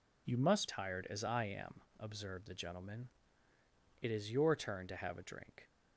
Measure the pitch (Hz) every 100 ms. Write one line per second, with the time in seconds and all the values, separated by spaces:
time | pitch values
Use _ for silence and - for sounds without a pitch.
0 | _ _ - 120 147 208 - - 95 92
1 | - 104 107 120 104 101 92 - - -
2 | 110 107 101 92 101 90 87 90 98 110
3 | 127 _ _ _ _ _ _ _ _ _
4 | 120 110 104 123 156 151 - 95 90 92
5 | 92 90 90 - - - - _ _